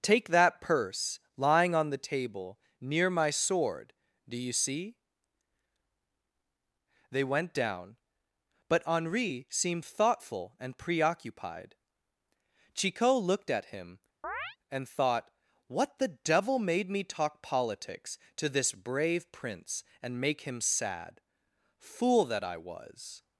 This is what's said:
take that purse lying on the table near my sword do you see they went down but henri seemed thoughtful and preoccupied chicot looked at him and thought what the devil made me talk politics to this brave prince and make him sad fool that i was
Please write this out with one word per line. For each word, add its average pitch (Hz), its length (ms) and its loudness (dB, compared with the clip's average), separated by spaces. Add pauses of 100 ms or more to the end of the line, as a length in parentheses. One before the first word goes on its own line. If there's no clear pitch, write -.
take 220 280 4
that 175 320 6
purse - 580 -2 (180)
lying 165 380 4
on 156 140 2
the 139 80 -4
table 104 600 -6 (200)
near 156 300 2
my 160 200 2
sword 127 640 0 (340)
do 120 80 -10
you 123 180 -4
see 165 440 -2 (2250)
they 135 120 0
went 147 300 0
down 104 440 -4 (720)
but 165 200 2
henri 165 640 -2
seemed 170 360 -2
thoughtful 120 760 0
and 127 180 -10
preoccupied 156 1000 -2 (1000)
chicot 233 480 2
looked 190 280 0
at 110 160 0
him 90 340 -14 (720)
and 135 160 -6
thought 123 440 0 (340)
what 202 320 -2
the 262 100 0
devil 190 500 2
made 190 300 0
me 196 160 -2
talk - 380 -4
politics - 760 -4 (180)
to 151 120 -2
this 135 240 0
brave 147 600 -2
prince - 520 -10 (160)
and 123 200 -6
make 147 220 -2
him 123 180 -8
sad 87 600 -4 (580)
fool 240 480 2
that 107 180 -2
i 87 120 -6
was - 680 -14 (180)